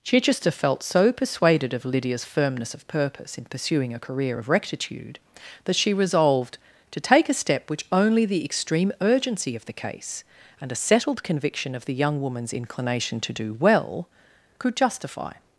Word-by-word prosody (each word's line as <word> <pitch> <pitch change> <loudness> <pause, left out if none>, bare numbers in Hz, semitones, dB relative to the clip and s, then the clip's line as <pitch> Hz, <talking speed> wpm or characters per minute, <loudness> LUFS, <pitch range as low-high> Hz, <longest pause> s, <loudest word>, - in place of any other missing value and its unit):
Chichester 250 - +3
felt 140 -3 -1
so 190 +6 +4
persuaded 165 - +2
of 125 -1 -5
Lydia's 125 -2 -2
firmness 130 -6 -2
of 145 -3 -18
purpose 140 -3 -4
in - - -12
pursuing 130 -1 -2
a 115 - -9
career 130 -1 -4
of 120 - -10
rectitude, 190 +6 -2 0.5
that 185 - 0
she 205 +3 +3
resolved 155 -10 +2 0.3
to - - -7
take 290 +6 +6
a 285 - +2
step 155 - -1
which 150 -1 -5
only 220 +5 +5
the 195 -8 -1
extreme 165 +6 0
urgency 220 - +1
of 115 - -12
the - - -11
case - - -8 0.4
and 130 -2 -9
a 120 - -3
settled 240 +4 +3
conviction 145 -5 -3
of 125 - -11
the 140 - -4
young 145 +1 0
woman's 120 -4 -5
inclination 120 -1 -4
to 110 - -4
do 110 -1 -6
well, 200 - +3 0.5
could 250 -3 -1
justify. 260 -1 -2
145 Hz, 170 wpm, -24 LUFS, 125-200 Hz, 0.5 s, take